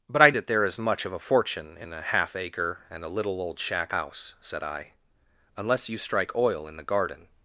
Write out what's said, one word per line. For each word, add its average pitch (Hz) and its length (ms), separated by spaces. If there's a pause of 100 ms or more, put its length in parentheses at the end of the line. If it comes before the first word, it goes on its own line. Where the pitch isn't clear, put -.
(120)
''But 147 100
I 147 80
that 120 160
there 107 180
is 92 120
much 113 280
of 92 80
a 87 100
fortune 82 560
in 85 140
a 80 80
half 90 340
acre 90 440 (100)
and 82 140
a 82 100
little 101 260
old 85 180
shack 87 360
house," 78 480
said - 200
I, 76 320 (640)
''unless 113 320
you 113 80
strike - 380
oil 98 320
in 78 80
the 78 140
garden." 92 400 (160)